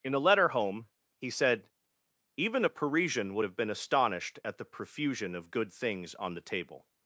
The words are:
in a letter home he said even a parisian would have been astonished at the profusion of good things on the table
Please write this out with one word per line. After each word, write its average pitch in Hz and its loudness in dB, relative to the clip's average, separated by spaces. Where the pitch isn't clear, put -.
in 135 -2
a 139 2
letter 185 6
home 110 0
he 123 -8
said 120 2
even 220 2
a 160 4
parisian 143 0
would 107 0
have 98 -2
been 110 0
astonished 107 0
at 107 -8
the 113 -10
profusion 110 -4
of 85 -10
good 110 -2
things 92 -4
on 90 -6
the 85 -8
table 85 -8